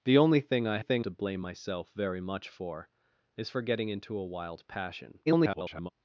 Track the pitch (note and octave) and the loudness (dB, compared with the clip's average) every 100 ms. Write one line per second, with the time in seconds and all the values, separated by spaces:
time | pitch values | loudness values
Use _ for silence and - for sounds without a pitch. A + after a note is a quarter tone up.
0 | C3 C3+ D#3+ D3 C3+ B2 A2+ G#2+ - B2 | 8 8 8 6 4 0 0 -2 0 0
1 | G#2+ F2 G2 F#2+ F2+ F2 - F2+ E2+ G2+ | 0 -4 -4 -4 -8 -8 -6 -6 -6 -4
2 | G2 F#2 F2+ F#2+ - - F2+ D#2+ F2 _ | -2 -2 -6 -8 -8 -10 -10 -10 -14 _
3 | _ _ _ - A2+ C3 A#2 A#2 A2 G2+ | _ _ _ -10 -6 -4 -2 -2 0 -4
4 | - G#2 F#2 F2 E2+ E2+ - G#2 F#2 - | -6 -6 -6 -6 -8 -10 -10 -8 -8 -10
5 | - - - E3 D3 F#2+ F2+ E2 F2 _ | -16 -4 2 4 4 0 -6 -8 -12 _